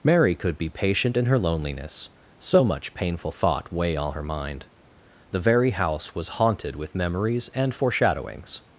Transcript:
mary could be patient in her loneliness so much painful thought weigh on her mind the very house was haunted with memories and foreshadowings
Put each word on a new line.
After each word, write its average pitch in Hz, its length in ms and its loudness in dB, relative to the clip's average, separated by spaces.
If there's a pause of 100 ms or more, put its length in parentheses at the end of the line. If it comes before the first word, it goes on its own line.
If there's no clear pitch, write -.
mary 147 320 6
could 82 220 -2
be 82 120 -4
patient 101 480 0
in 123 100 2
her 127 120 4
loneliness 73 720 -2 (280)
so 180 260 4
much 85 300 -2
painful 85 380 -2
thought - 400 0
weigh 85 240 0
on 73 180 -2
her 76 80 -6
mind 71 440 -6 (680)
the 92 80 -2
very 120 320 4
house 82 440 -2
was - 240 -8
haunted 104 360 0
with 76 200 -8
memories 95 540 -2
and 131 240 -2
foreshadowings 73 880 -2 (160)